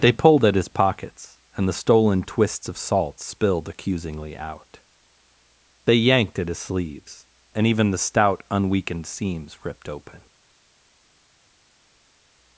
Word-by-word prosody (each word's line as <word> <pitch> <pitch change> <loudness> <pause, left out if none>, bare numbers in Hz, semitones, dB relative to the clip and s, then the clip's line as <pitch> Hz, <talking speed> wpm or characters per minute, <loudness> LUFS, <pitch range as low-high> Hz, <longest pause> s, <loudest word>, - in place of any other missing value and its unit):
They 120 - +8
pulled 150 +3 +6
at 100 -2 +4
his 95 -2 0
pockets 95 -1 -3 0.2
and 95 -2 -1
the 90 - -4
stolen 105 -4 +4
twists - - -1
of - - -9
salt - - -2
spilled 95 -7 -2
accusingly 80 -5 -7
out. - - -13 1.1
They 115 - +6
yanked 120 -4 +3
at 90 - -2
his 85 - -6
sleeves 85 -9 -8 0.3
and 110 +1 +1
even 110 -2 +3
the 95 - -3
stout, 100 -2 +2
unweakened 95 -4 -2
seams 85 -7 -7
ripped - - -11
open. 75 0 -13
95 Hz, 130 wpm, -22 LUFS, 85-110 Hz, 1.1 s, They